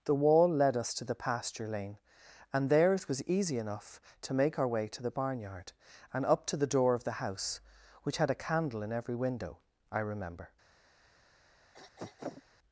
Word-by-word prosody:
The 145 - +3
wall 155 +5 +7
led 140 -4 +4
us 120 -1 -2
to - - -4
the 120 - -3
pasture 120 -2 -4
lane, 105 -1 -7 0.5
and 135 0 +1
there 160 +6 +7
it 190 - -2
was 135 -1 -2
easy 175 -8 0
enough 105 -2 -9 0.2
to - - -6
make 140 +4 +2
our 135 -3 +2
way 110 -3 -1
to 125 - -11
the 120 - -2
barnyard 110 -9 -6 0.4
and 130 +2 -2
up 155 +2 +3
to 180 - -1
the 145 -1 +1
door 130 -2 +4
of 120 - -7
the 120 0 -5
house, 95 -1 -4 0.4
which 145 - -2
had 155 -4 +3
a 130 - -5
candle 160 -9 -1
in 105 +2 -6
every 120 +1 -4
window, 125 -1 -4 0.3
I 105 - -1
remember. 105 -5 -7
130 Hz, 180 wpm, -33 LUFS, 110-145 Hz, 0.5 s, wall